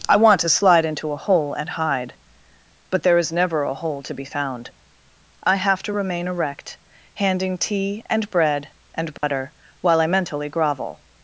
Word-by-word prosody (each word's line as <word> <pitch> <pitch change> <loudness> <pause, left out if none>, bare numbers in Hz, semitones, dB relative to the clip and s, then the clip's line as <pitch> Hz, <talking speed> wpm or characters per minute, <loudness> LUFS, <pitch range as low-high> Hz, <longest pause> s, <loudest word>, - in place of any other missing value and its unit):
I - - +8
want 215 -2 +7
to 170 - +1
slide 175 -1 +6
into 155 -1 -3
a 145 - -4
hole 155 -2 +1
and 150 +3 -5
hide. 140 -8 -2 0.7
But 185 - -1
there 175 -2 +5
is 170 -1 -1
never 170 -2 +1
a 135 -1 -2
hole 145 -1 -5
to - - -8
be 135 - -9
found. 135 -4 -5 0.7
I 190 +1 +4
have 190 0 +1
to 210 - -4
remain 185 -4 -3
erect, 170 -6 -5 0.4
handing 185 -2 0
tea 200 +2 -2
and 220 -1 -1
bread 150 -5 +1 0.3
and 165 -1 -4
butter, 140 -1 -3 0.3
while 165 -2 +4
I 160 - +3
mentally 160 -5 -1
grovel. 145 -3 -2
165 Hz, 175 wpm, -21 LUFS, 145-185 Hz, 0.7 s, I